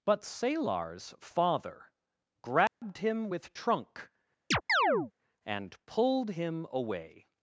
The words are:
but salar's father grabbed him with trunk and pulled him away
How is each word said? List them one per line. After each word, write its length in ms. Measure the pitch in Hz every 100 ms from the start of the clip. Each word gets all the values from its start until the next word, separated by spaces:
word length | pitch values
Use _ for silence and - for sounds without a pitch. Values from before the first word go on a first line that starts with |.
but 180 | - 208
salar's 880 | - - 254 320 262 90 82 87 - -
father 720 | - - 175 147 90 - - _ _ _ _ _
grabbed 560 | 120 139 208 _ 220 -
him 300 | 214 220 214
with 280 | 175 -
trunk 580 | - - 190 101 - - _ _ _ _ - - 719 - 466 254 _ _ _
and 320 | - 104 95 -
pulled 460 | - - 254 262 220
him 360 | 170 170 165 165
away 560 | 131 117 90 80 82 _ _